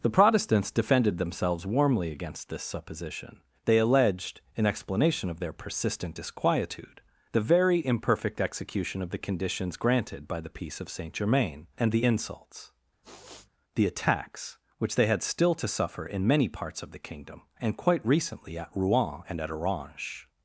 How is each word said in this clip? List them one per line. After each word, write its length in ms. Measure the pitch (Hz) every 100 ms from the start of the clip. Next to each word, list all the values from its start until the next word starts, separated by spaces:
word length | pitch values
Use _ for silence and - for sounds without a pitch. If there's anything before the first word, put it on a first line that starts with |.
The 80 | 117
Protestants 600 | 139 208 220 - 107 -
defended 480 | - - 131 110 87
themselves 480 | 87 85 90 85 90
warmly 440 | 120 143 113 85
against 380 | 76 82 - -
this 140 | 78
supposition; 800 | - 80 - 80 80 - - - _ _
they 120 | - 110
alleged, 640 | 113 135 117 92 - - _
in 100 | -
explanation 640 | 107 101 - 98 160 156 92
of 100 | 82
their 140 | 87
persistent 640 | - - - 110 - 87
disquietude, 840 | 82 - - 165 156 87 - - - _ _ _
the 80 | 117
very 440 | 110 175 185 175
imperfect 560 | 139 117 - 110 107 -
execution 640 | 95 - 95 101 90 95
of 80 | 87
the 80 | 95
conditions 580 | - 92 92 - 92 -
granted 520 | 120 127 107 80 78
by 120 | 85
the 100 | 80
peace 300 | - 82 -
of 80 | 87
Saint 260 | - 82
Germain, 520 | - 101 135 98 73 80 -
and 140 | 113
the 160 | 113
insults, 720 | 123 110 - - _ - - _ _ _ - - - - - _ _ -
the 100 | 98
attacks 720 | - - 95 - - - - _ _
which 160 | 113 -
they 100 | 110
had 160 | 104
still 320 | - - 175
to 140 | 170 113
suffer 360 | - 87 -
in 220 | 80 98 98
many 220 | 151 104
parts 340 | - 82 -
of 80 | -
the 80 | -
kingdom, 460 | - 76 71 - _ _
and 160 | 113 104
quite 260 | - 170
recently 540 | 113 156 - 87 - 82
at 140 | 85
Rouen 480 | 98 95 120 90 76 -
and 140 | 85
at 80 | 78
Orange. 800 | 78 87 87 71 76 - - - _